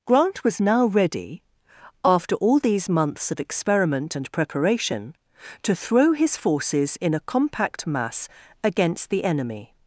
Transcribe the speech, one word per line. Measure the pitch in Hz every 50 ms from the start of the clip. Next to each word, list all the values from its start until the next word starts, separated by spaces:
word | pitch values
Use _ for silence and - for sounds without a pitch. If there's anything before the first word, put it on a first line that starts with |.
| _
Grant | - 247 269 330 381 392 - -
was | 240 - -
now | 202 202 220 247 247
ready, | 220 190 208 190 165 - - 87 90 147 - _ _ _ _ _ _ - - - - _ _ -
after | 185 185 175 - - 202
all | - 190 220 269
these | 294 - 233 208 196 - -
months | 175 160 156 147 - - - -
of | 160 -
experiment | 143 - - - - 208 202 202 190 160 143 135 143 165 -
and | 143 131 -
preparation, | - - 156 - - 143 147 190 233 226 - - 127 104 101 123 165 _ _ _ _ _ - - - _ -
to | - 190
throw | - - - 226 240 285 330
his | 320 294 320 302 -
forces | - - 185 151 143 - - - 143 143 143 - -
in | 180 170 156
a | 151
compact | _ - - 254 285 294 - - 208 - - - -
mass | 170 147 131 117 113 - - - - - - - - - _
against | - 214 170 - 180 165 170 - - -
the | 202 190 -
enemy. | 190 160 143 127 117 110 107 101 _ _ _ _